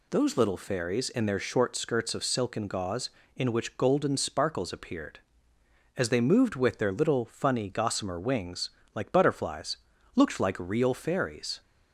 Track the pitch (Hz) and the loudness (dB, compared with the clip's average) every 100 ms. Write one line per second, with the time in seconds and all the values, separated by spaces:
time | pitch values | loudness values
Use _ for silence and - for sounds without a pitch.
0 | _ 175 190 - 107 87 - 95 85 104 | _ 0 2 4 2 0 -4 -4 0 -2
1 | 127 123 104 98 - 131 120 - - 117 | -2 -2 0 0 0 0 0 -2 -4 -4
2 | - 101 - - 123 110 101 95 90 117 | -2 -6 -4 -2 -2 -4 -4 -4 -4 -4
3 | - _ _ - 127 113 - - 127 143 | -6 _ _ -4 0 0 -4 0 2 4
4 | 143 139 - - 151 135 87 - - 85 | 2 0 0 0 0 -2 -6 -8 -10 -10
5 | 76 - _ _ _ _ _ _ _ - | -10 -16 _ _ _ _ _ _ _ -2
6 | 117 123 120 220 254 135 123 - 104 95 | 2 4 6 6 4 2 0 2 -2 2
7 | 160 135 113 - 139 123 101 113 113 - | 2 2 -2 0 0 0 -2 -2 0 -2
8 | 104 87 104 131 90 92 - _ _ 110 | -4 -4 -2 -2 -4 -8 -10 _ _ -10
9 | 104 185 160 - 92 78 - - _ _ | 0 4 4 2 -6 -6 -10 -12 _ _
10 | _ - 277 - 98 98 90 110 127 123 | _ 2 2 4 0 0 -4 0 0 0
11 | - 185 95 76 - - _ _ _ | -2 -2 -4 -6 -12 -12 _ _ _